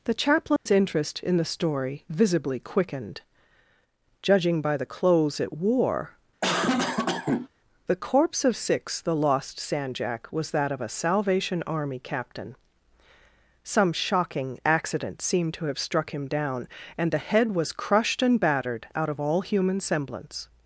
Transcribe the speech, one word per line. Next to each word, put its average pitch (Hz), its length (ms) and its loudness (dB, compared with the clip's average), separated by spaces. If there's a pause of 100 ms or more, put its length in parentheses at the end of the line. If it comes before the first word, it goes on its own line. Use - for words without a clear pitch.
The 233 100 0
Chaplain's - 560 2
interest 190 480 2
in 180 180 0
the 165 80 2
story 143 640 -2
visibly 156 500 2
quickened. 131 640 -4 (1000)
"Judging 170 360 4
by 151 160 0
the 131 100 -4
clothes 165 540 2
it 135 140 -2
wore, 165 580 0 (1700)
the 185 100 2
corpse - 480 2
of 247 140 2
six - 420 -2
THE 165 160 -2
LOST 147 440 0
SANJAK 123 720 -4
was 156 200 -4
that 143 200 0
of 131 100 -4
a 110 80 -4
Salvation 190 760 0
Army 147 320 -4
captain. 123 560 -8 (1080)
Some 190 300 2
shocking 147 720 -2
accident 151 560 0
seemed 170 340 0
to 165 100 -6
have 139 120 -2
struck - 380 -2
him 143 120 -6
down, 139 400 -2 (300)
and 170 140 0
the 151 80 0
head 226 320 2
was 175 240 -2
crushed - 500 0
and 247 160 4
battered 127 560 0
out 156 140 0
of 147 100 -4
all 147 220 2
human 190 400 0
semblance. 131 680 -4 (180)